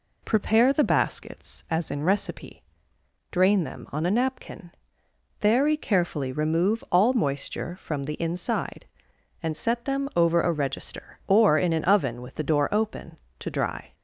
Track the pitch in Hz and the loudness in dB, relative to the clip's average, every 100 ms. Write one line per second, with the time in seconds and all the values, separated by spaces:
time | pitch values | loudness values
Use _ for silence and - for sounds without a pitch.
0 | _ _ - 214 - 220 254 277 226 147 | _ _ 0 0 2 4 4 2 2 2
1 | - - - - - - _ 165 160 143 | 2 -4 -10 -14 -14 -16 _ -4 -2 -2
2 | 156 208 - - - - _ _ _ _ | 2 0 -2 -8 -12 -16 _ _ _ _
3 | _ _ _ 175 185 208 143 139 - 147 | _ _ _ 2 4 4 0 -6 -6 -2
4 | 170 220 262 - - 127 170 _ _ _ | 0 0 0 -4 -14 -12 -14 _ _ _
5 | _ _ _ _ 208 240 294 302 - 190 | _ _ _ _ 2 2 2 0 2 0
6 | 170 151 131 131 156 165 185 226 - 180 | 0 -4 -4 -2 0 2 0 -2 0 2
7 | 226 262 147 139 - - 131 180 - 143 | 4 2 0 -2 -8 -6 -6 -8 -4 -4
8 | 139 - 165 175 - 208 - - - _ | -4 -2 -2 -2 -2 -2 -2 -10 -18 _
9 | _ _ _ _ 160 156 - 240 - 277 | _ _ _ _ -4 -2 -2 -2 -2 -4
10 | 277 - 170 170 - 151 139 - - - | -2 2 4 4 0 0 -2 -4 -10 -12
11 | - - - 208 208 147 170 165 - 196 | -14 -20 2 4 6 4 2 0 2 2
12 | 139 120 123 - 151 147 147 208 220 127 | 0 -6 -10 -6 0 0 2 0 -2 -6
13 | - 156 _ _ - 139 107 - - _ | -12 -16 _ _ -6 -2 -2 -4 -12 _